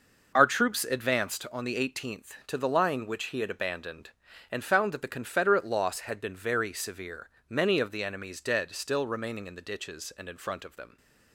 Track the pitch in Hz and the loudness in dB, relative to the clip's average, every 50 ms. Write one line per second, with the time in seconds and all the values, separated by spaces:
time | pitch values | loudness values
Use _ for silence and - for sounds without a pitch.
0 | _ _ _ _ _ _ _ 131 139 135 - - 240 247 - - - - 131 123 | _ _ _ _ _ _ _ 8 8 8 8 4 4 4 4 -2 0 0 -2 0
1 | 113 127 127 117 104 95 - - - - - 123 123 123 120 120 131 131 - - | 2 2 4 4 2 0 -2 -8 -8 -6 -6 -4 -2 -2 0 0 0 0 -2 -6
2 | - 123 107 - - - - - - - - 135 135 131 139 160 185 175 147 127 | -6 -6 -8 -8 -12 -18 -20 -18 -8 -6 -2 0 0 4 4 4 4 4 2 0
3 | 113 104 110 107 - - - 127 110 98 95 - 98 92 87 85 80 85 80 80 | -2 -2 -4 -4 -4 -4 -2 -2 -2 -2 -2 -2 -2 -2 -2 -4 -6 -10 -10 -10
4 | - - _ _ _ - - - - _ 120 123 - - 190 190 214 208 156 135 | -16 -20 _ _ _ -20 -20 -20 -10 _ -6 -6 2 4 6 6 6 4 0 -4
5 | - 123 - 135 120 - - 175 180 196 202 190 - 113 117 107 95 92 - - | -8 -6 -6 -8 -8 0 2 4 6 6 6 4 4 2 0 2 2 2 0 -4
6 | - - 113 101 113 101 95 92 98 117 120 117 113 101 87 - - - 90 90 | -6 -8 -6 -6 -6 -8 -8 -4 -2 0 2 2 0 0 -4 -6 -6 -6 -8 -10
7 | 92 87 85 78 - - _ _ _ _ 113 139 175 208 196 151 117 101 104 104 | -10 -10 -10 -12 -16 -18 _ _ _ _ -2 0 2 4 4 2 2 0 -2 -6
8 | 101 98 98 95 98 95 90 - - 127 120 110 87 - - - - - 135 143 | -4 -4 -6 -8 -10 -10 -12 -6 -2 0 0 0 0 -2 -8 -10 -4 -2 -2 -2
9 | 139 113 113 110 110 117 117 107 101 90 90 87 87 - 104 - - - 85 78 | 0 -2 -2 -4 -4 -6 -6 -8 -8 -10 -12 -12 -8 -8 -8 -8 -8 -10 -10 -12
10 | - - - - 92 90 87 87 - - 95 85 - 87 - - 62 58 58 _ | -12 -12 -12 -12 -12 -12 -12 -8 -6 -6 -6 -6 -8 -14 -14 -14 -14 -14 -16 _
11 | _ _ _ _ _ _ | _ _ _ _ _ _